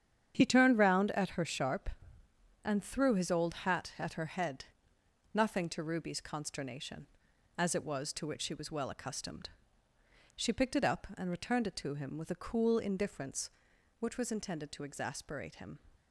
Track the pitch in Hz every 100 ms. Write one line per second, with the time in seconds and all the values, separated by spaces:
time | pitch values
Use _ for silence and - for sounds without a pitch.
0 | _ _ _ - 269 247 262 226 202 185
1 | 208 - 185 - 165 - 135 170 - -
2 | - - - _ - _ - 208 - -
3 | 269 196 175 175 170 - 190 175 - -
4 | 165 - 160 - 170 131 - _ _ _
5 | _ _ _ 208 220 196 170 - 156 165
6 | 151 143 - 151 151 - 135 127 - -
7 | 147 _ _ _ _ - 175 180 151 139
8 | 151 - 156 - - 156 147 156 123 92
9 | 127 - - 80 - - _ _ _ _
10 | _ - - - - 214 254 285 170 139
11 | - - 185 175 - 247 214 - 143 143
12 | 139 147 160 180 - 226 226 226 202 190
13 | 202 - 135 - - _ _ _ _ _
14 | 226 - 240 220 208 160 151 - 143 -
15 | 120 - - 143 82 - 92 143 - -
16 | _